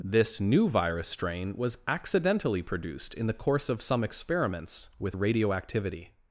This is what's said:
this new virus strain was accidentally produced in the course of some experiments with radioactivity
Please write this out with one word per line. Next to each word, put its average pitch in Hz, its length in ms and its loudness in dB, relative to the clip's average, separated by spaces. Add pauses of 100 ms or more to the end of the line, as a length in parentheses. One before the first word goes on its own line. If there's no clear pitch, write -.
this 107 380 4
new 135 260 6
virus 85 400 0
strain 90 520 -4
was 120 280 -4
accidentally 160 760 0
produced 82 500 -6
in 113 140 -2
the 110 60 0
course - 360 0
of 117 120 -2
some 120 240 0
experiments 104 920 -4
with 95 200 -4
radioactivity 98 1000 0 (140)